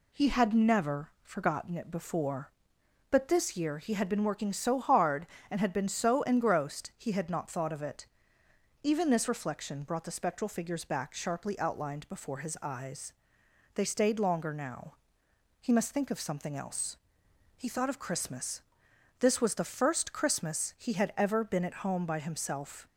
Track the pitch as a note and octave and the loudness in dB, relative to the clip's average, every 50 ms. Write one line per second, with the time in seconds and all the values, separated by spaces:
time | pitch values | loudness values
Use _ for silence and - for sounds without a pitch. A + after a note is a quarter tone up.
0 | _ _ _ - C#4+ B3+ - B3 B3 G#3+ A3 A3+ A3 A3 A3+ G#3 D#3 D3 C#3+ C#3+ | _ _ _ 2 2 2 6 4 4 6 6 4 6 6 4 4 2 0 -4 -4
1 | D3+ - _ _ _ - - G#3 - F3+ D#3 C#3 - - F3 E3 - - F3 E3+ | -6 -10 _ _ _ -10 -10 0 0 2 0 0 -4 -4 -6 -6 -6 -6 -8 -8
2 | - - - E3+ D3 C#3 C#3 C3 - - _ _ _ _ _ _ _ _ _ _ | -6 -4 -2 -2 0 0 -2 -4 -8 -12 _ _ _ _ _ _ _ _ _ _
3 | _ _ - C4+ C4+ - E4+ F4 - - - F#3 E3 D#3 D3 D3+ - - A3 F#3+ | _ _ 4 4 6 4 2 2 2 0 -4 -4 -4 -2 -4 -6 -4 -2 0 0
4 | F#3+ F3+ G#3 G3+ G#3 G#3+ G3 - G#3+ G3+ F#3+ - - A#3+ B3 C4+ - - C4+ A3 | 0 0 2 2 2 0 0 -2 -2 -4 -4 0 0 0 0 2 4 6 6 6
5 | F3 D3+ C#3+ C#3+ F3 - - - - - - F#3 G#3 G3+ F3 G3+ F#3+ G3 - - | 6 4 2 0 -4 -10 -18 -20 -10 -6 -2 0 0 2 2 0 -2 0 -2 2
6 | - A#3 A#3+ C#4+ - B3 B3 B3 A3+ A3 F#3 D#3+ C#3 C#3+ - - - - _ _ | 2 4 4 4 2 2 2 4 6 6 4 4 2 -2 -8 -12 -14 -14 _ _
7 | - A#3 F#3+ G3+ F#3 D#3+ F3 D3+ - - - F3+ D#3+ D#3 D#3 C#3+ D3 C#3+ - - | -4 -2 -2 -2 -2 -2 -4 -4 -4 -4 -4 -4 -2 -2 -4 -4 -6 -8 -8 -10
8 | - _ _ _ _ _ _ _ _ _ _ _ _ _ _ _ - C#4+ D4+ D4 | -18 _ _ _ _ _ _ _ _ _ _ _ _ _ _ _ 0 2 2 4
9 | F4+ D4+ B3 A3 - - A#3 - - D#3+ C#3+ - - - D3 C#3 C#3+ - E3+ E3 | 6 4 4 4 4 0 -2 -2 -2 -6 -6 -6 -8 -8 -8 -8 -4 -4 -4 -4
10 | - F3 - - - F3+ E3+ - A3 G3+ - - E3+ E3+ E3+ D#3+ - _ D#3 C3+ | -4 -6 -8 -2 -2 -2 -2 -2 -6 -4 -4 -6 -4 -4 -4 -6 -2 _ -2 -2
11 | B2+ - - - - F#3+ E3+ E3+ - G#3 G3+ - D#3+ D#3+ - - D3 C#3+ C#3+ D3 | -2 -4 -8 -4 -2 -2 -2 -2 -2 -6 -2 0 -2 -2 -2 -2 -6 -6 -6 -8
12 | - _ F#3+ - - - C3+ C3+ D#3 D#3+ D3+ - - D3 C3 B2 C3+ C3+ C#3 - | -10 _ -14 -12 -8 -8 -8 -6 -6 -8 -8 -6 -6 -6 -6 -6 -8 -10 -10 -12
13 | - - _ _ _ _ _ _ _ _ _ _ _ _ _ - G3+ - - - | -14 -16 _ _ _ _ _ _ _ _ _ _ _ _ _ -2 -2 -2 2 2
14 | G#3+ G#3 A#3 A3 G#3 F#3 E3+ E3 D#3 D#3 D3+ D3+ C#3+ C3 A#2+ - - D3+ - _ | 4 4 4 4 2 2 2 0 -2 -4 -4 -4 -6 -8 -8 -10 -14 -16 -18 _
15 | _ _ _ _ _ _ _ _ _ _ _ _ - - A#3+ A#3 A3 - - C#4+ | _ _ _ _ _ _ _ _ _ _ _ _ 2 4 4 4 4 2 -2 -4
16 | C#4 - - - - - D3+ C#3+ - D3+ C#3+ C#3 B2 - - - - - - _ | -2 -2 -4 -6 -4 -6 -6 -6 -6 -6 -6 -6 -8 -6 -6 -6 -6 -6 -8 _
17 | _ _ _ _ _ _ _ _ _ _ _ _ - A#3+ - B3+ B3+ C4 C4+ - | _ _ _ _ _ _ _ _ _ _ _ _ -8 -4 -2 0 -2 -2 -2 -6
18 | - - F3 - - - C3 B2 - - - - _ _ _ _ _ _ _ _ | -4 -2 -2 -2 -2 -6 -6 -8 -8 -8 -8 -10 _ _ _ _ _ _ _ _
19 | _ _ _ _ - C4 - - B3 G#3 - - E3+ - - - B3+ D4 E4+ - | _ _ _ _ 4 4 4 4 0 0 2 0 -4 -4 0 2 2 2 2 2
20 | - - - - - C#4+ - - - D#3 D#3 - - - - _ - B3 G#3 E3+ | -4 -4 -2 0 0 0 0 0 -2 -4 -4 -4 -6 -6 -8 _ -4 -4 0 0
21 | G#3 F#3+ - - G#3 F#3+ G#3+ A3 A3+ - - F3+ F3 F3 - - - G3 F#3 F3 | 0 0 2 0 2 2 2 0 0 2 0 0 0 -2 -4 -4 -2 -2 0 0
22 | F3 D#3+ D#3 D#3 C#3+ E3+ D#3 - - - D3+ C#3 C#3+ - - - - _ _ | 0 -2 -4 -4 -4 -6 -6 -6 -4 -4 -4 -6 -6 -10 -14 -18 -20 _ _